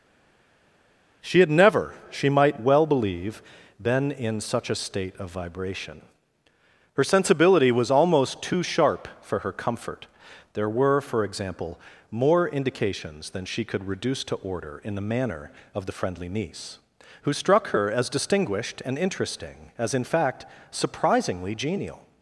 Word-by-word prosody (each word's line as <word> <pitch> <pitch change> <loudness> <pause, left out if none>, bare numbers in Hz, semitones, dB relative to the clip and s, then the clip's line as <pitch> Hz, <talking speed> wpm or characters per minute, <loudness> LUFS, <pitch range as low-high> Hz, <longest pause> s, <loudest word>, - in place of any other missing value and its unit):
She 175 - +3
had 180 -3 +8
never, 190 +8 +6 0.2
she 140 - 0
might 140 -1 +4
well 140 +7 +5
believe, 105 - -2 0.4
been 130 +4 +1
in 110 -6 -4
such 115 +3 -3
a 110 - 0
state 95 -2 -5
of 100 -3 -10
vibration; 90 +1 -8 0.9
her 140 - +3
sensibility 190 -6 +6
was 120 0 +1
almost 145 -1 +4
too 175 0 -1
sharp - - +2
for - - -4
her - - -5
comfort: - - -7 0.5
there 105 0 -2
were 140 +5 +3
for 125 -6 -2
example 100 -3 -8 0.3
more 155 +9 +3
indications 100 - -4
than 95 -2 -9
she 115 +5 -4
could 100 -3 -6
reduce 125 +8 -3
to - - -5
order 80 -6 -9
in 105 -2 -7
the 100 +1 -6
manner 110 - -4 0.2
of 100 -2 -6
the 100 - -7
friendly 90 -5 -7
niece, 100 -1 -8 0.4
who 145 - 0
struck 195 +8 +3
her 100 0 +1
as 125 +2 0
distinguished 180 +8 -1
and 130 +1 -3
interesting, 80 - -5
as 115 +1 -3
in 130 -2 0
fact 165 -1 -1 0.2
surprisingly 95 +4 -1
genial. 150 - -5
120 Hz, 145 wpm, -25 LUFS, 100-140 Hz, 0.9 s, had